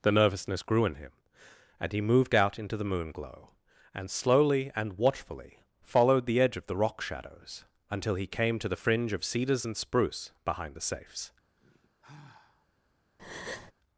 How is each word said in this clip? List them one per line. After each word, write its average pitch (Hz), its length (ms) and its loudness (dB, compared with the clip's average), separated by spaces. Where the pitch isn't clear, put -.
The 107 80 6
nervousness 101 520 2
grew 113 220 2
in 80 100 -2
him, 71 160 -16
and 92 140 -6
he 104 80 -2
moved 123 320 4
out 101 240 4
into 107 180 -6
the 104 100 -4
moon 90 260 -4
glow, 71 400 -12
and 95 160 -8
slowly 135 680 2
and 107 220 -6
watchfully 95 640 -2
followed 127 440 6
the 120 160 2
edge 127 160 2
of 87 80 -10
the 90 120 -4
rock 107 240 0
shadows - 640 -12
until 101 240 -2
he 95 120 -4
came 113 300 -2
to 107 120 -6
the 90 80 -2
fringe 117 360 0
of 90 120 -4
cedars 123 420 -2
and 110 100 -6
spruce - 560 -2
behind 80 320 -6
the 80 80 -12
safes. - 500 -8